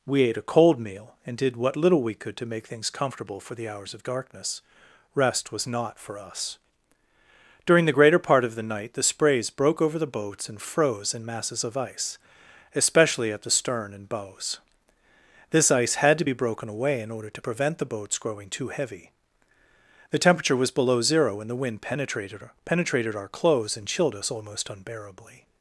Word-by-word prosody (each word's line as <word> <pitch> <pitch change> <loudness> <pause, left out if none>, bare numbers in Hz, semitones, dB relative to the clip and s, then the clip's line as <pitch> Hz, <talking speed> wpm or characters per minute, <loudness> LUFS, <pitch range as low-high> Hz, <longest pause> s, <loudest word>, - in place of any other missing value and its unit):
We 135 0 +4
ate 115 -3 +1
a - - -5
cold 160 +3 +6
meal 105 -2 -12
and 125 -1 -9
did 130 0 0
what 130 +4 -1
little 175 0 +5
we 115 -3 -4
could 105 +1 -11
to 125 - -7
make 110 -1 -9
things 110 -3 -4
comfortable 130 -7 -7
for 110 - -13
the 115 -2 -9
hours 100 -2 -11
of 110 -3 -18
darkness. 130 +1 -6 0.5
Rest - - +1
was 105 -1 -4
not 120 -2 -5
for - - -12
us. - - -7 1.1
During 175 -1 +7
the 155 - +3
greater 150 +4 +8
part 135 -7 +4
of 115 -2 -3
the 115 - -7
night 110 +1 -8
the 135 - -4
sprays 135 -9 +3
broke 150 +4 +1
over 160 +1 +1
the 160 - -2
boats 100 -6 -8
and 105 -2 -14
froze 115 -11 0
in 120 -2 -11
masses 115 0 -4
of 120 +2 -6
ice, 125 -7 -4 0.6
especially 140 -9 +5
at 105 - -9
the - - -7
stern 115 -5 +1
and 100 0 -18
bows. 100 -5 -6 0.9
This 160 -1 +7
ice 120 -2 +3
had 145 +2 +6
to 175 - -1
be 140 - 0
broken 120 -3 -4
away 125 +5 -2
in 110 0 -10
order 110 -1 -10
to - - -14
prevent 140 +6 -3
the 150 - -2
boats 110 -6 -4
growing 100 -3 -9
too - - -5
heavy. - - -9 1.0
The 150 - 0
temperature 155 -5 +5
was 130 -1 +1
below 125 -1 +2
zero 115 -6 +3
and 110 - -11
the 120 - -5
wind 125 -5 -5
penetrated 125 -6 -6 0.2
penetrated 140 -10 0
our 100 -2 -9
clothes 115 - +1
and 110 -4 -14
chilled 150 - 0
us 100 - -3
almost 105 0 -7
unbearably. 105 -1 -15
120 Hz, 195 wpm, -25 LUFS, 105-140 Hz, 1.1 s, greater